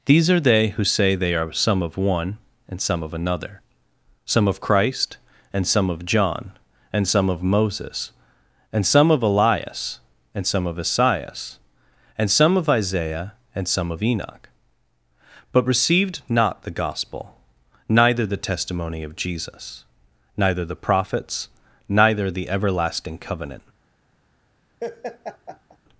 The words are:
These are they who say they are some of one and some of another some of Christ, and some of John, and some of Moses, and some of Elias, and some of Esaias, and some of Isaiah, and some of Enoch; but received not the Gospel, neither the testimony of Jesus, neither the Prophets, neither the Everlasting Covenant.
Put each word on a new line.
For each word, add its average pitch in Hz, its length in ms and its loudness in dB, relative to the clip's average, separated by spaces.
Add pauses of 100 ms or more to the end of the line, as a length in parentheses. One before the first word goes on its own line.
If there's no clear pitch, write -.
These 160 260 6
are 180 80 4
they 110 300 4
who 104 140 -4
say 98 320 2
they 90 200 0
are 82 160 -2
some 95 320 0
of 82 140 -6
one 95 420 -2 (280)
and 92 140 -10
some 85 220 -2
of 80 100 -8
another 90 480 -4 (640)
some 107 240 2
of 95 140 -2
Christ, - 560 0 (340)
and 98 160 -2
some 95 220 2
of 87 160 -6
John, 95 460 0 (420)
and 101 120 2
some 95 220 2
of 87 160 -2
Moses, 98 680 -2 (600)
and 107 140 0
some 151 260 6
of 143 100 4
Elias, 104 760 0 (340)
and 101 140 -4
some 90 180 -2
of 85 140 -4
Esaias, 95 800 -2 (600)
and 107 140 0
some 165 240 4
of 160 140 0
Isaiah, 92 640 -2 (200)
and 95 140 -4
some 87 240 -2
of 82 100 -6
Enoch; 110 460 -4 (1040)
but 120 160 2
received 180 600 0
not 117 320 0
the 95 100 -10
Gospel, - 640 -8 (540)
neither 117 360 4
the 98 120 -4
testimony 85 680 -6
of 76 140 -12
Jesus, - 680 -10 (520)
neither 92 260 2
the 82 140 -6
Prophets, - 720 -2 (400)
neither 104 420 4
the 90 160 -6
Everlasting 90 720 -2
Covenant. 71 460 -8 (2250)